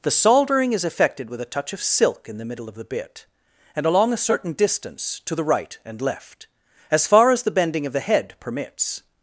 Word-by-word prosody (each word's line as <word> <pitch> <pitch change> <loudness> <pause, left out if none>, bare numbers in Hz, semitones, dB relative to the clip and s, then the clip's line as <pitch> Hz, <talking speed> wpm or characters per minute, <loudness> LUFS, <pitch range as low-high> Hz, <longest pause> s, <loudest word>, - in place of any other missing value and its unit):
The - - -1
soldering 260 +2 +4
is 200 -4 -1
effected 145 -7 -1
with 120 +1 -10
a - - -6
touch 140 +4 -6
of - - -8
silk - - +2
in 110 - -11
the 115 - -10
middle 120 -1 -10
of 110 - -18
the 115 0 -12
bit - - -9 0.5
and 150 - -4
along 195 +9 +3
a - - -2
certain 185 -7 -1
distance 205 +4 -2
to 165 - -4
the 165 - -2
right 155 - -2
and 110 +1 -13
left, 135 0 -7 0.4
as 155 0 +3
far 225 +5 +8
as 250 -1 +1
the 215 - -1
bending 160 -5 0
of 140 - -7
the 140 - 0
head - - -1
permits. - - -5
160 Hz, 220 wpm, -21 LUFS, 130-215 Hz, 0.5 s, far